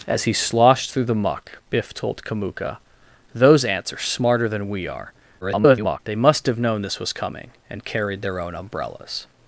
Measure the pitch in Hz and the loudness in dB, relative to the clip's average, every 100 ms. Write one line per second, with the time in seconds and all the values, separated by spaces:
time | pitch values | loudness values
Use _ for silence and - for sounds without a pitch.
0 | - 110 - 104 - 117 120 131 - 135 | -4 -2 0 -2 0 6 6 6 0 -2
1 | 120 110 98 67 - - _ 117 - - | 0 0 0 -4 -12 -20 _ -4 -4 -6
2 | 113 107 - 110 98 - - - _ _ | -6 -6 -6 -4 -4 -6 -8 -8 _ _
3 | _ _ _ 113 131 151 120 95 - - | _ _ _ 4 8 8 4 -2 -4 -8
4 | - - 123 120 117 104 101 101 80 64 | -6 0 2 2 2 -2 -4 -4 -6 -8
5 | 50 _ _ _ 95 101 139 127 104 71 | -12 _ _ _ -4 4 6 6 0 -4
6 | - 107 135 147 - 113 120 110 98 - | -6 2 2 2 -2 0 0 0 -4 -6
7 | - - 92 - - - _ 98 - 113 | -8 -6 -8 -8 -16 -20 _ -14 -6 -4
8 | 104 98 104 92 87 85 98 80 62 - | -4 -4 -6 -6 -6 -10 -10 -8 -8 -10
9 | - - - _ | -14 -14 -14 _